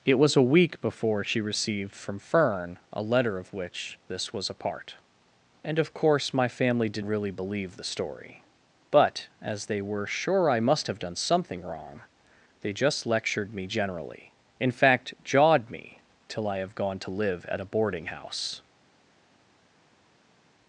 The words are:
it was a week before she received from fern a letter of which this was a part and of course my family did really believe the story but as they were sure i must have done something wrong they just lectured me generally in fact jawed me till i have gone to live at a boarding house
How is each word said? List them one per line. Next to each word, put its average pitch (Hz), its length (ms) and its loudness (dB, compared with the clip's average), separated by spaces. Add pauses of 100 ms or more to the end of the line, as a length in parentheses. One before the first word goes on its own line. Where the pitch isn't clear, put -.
it 131 140 6
was 143 180 4
a 143 60 8
week 156 400 4
before 107 420 -2
she - 180 -2
received 101 520 -4
from - 260 -10
fern 98 580 0 (140)
a - 120 -6
letter 113 340 0
of 92 160 -10
which - 460 -8 (100)
this 90 240 -6
was 95 160 -6
a - 60 -8
part - 400 -8 (680)
and 156 140 -2
of 160 160 -2
course 151 400 2
my 127 140 2
family 120 420 2
did 104 160 -6
really 104 280 -2
believe 95 440 -6
the - 80 -14
story - 580 -8 (500)
but 127 340 4 (180)
as 107 220 -6
they 104 160 -2
were 101 240 -4
sure 180 420 0
i 120 120 4
must 135 260 2
have 104 140 -4
done 87 160 -6
something 170 480 -2
wrong 80 380 -12 (600)
they 104 100 -4
just - 360 0
lectured 110 440 0
me 98 140 -6
generally 92 680 -4 (260)
in 127 100 2
fact 127 540 4
jawed 139 480 6
me 78 260 -14 (300)
till 110 180 -4
i 98 120 -2
have 95 180 -6
gone 98 240 -2
to - 100 -8
live 95 400 -2
at 92 100 -2
a 95 60 -8
boarding 98 400 -2
house - 560 -10 (2000)